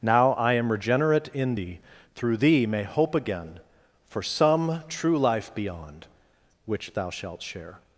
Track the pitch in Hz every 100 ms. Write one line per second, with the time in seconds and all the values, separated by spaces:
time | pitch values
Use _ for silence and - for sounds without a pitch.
0 | 113 120 127 127 117 120 117 107 104 131
1 | 156 151 151 139 131 113 87 87 - -
2 | _ - 120 113 143 156 110 107 101 -
3 | 160 165 110 92 80 82 _ _ _ _
4 | _ 107 - - 156 160 165 165 156 -
5 | 165 160 131 113 - - 101 85 76 76
6 | - _ _ _ _ _ - 104 - -
7 | 90 - 95 87 - 95 82 98 _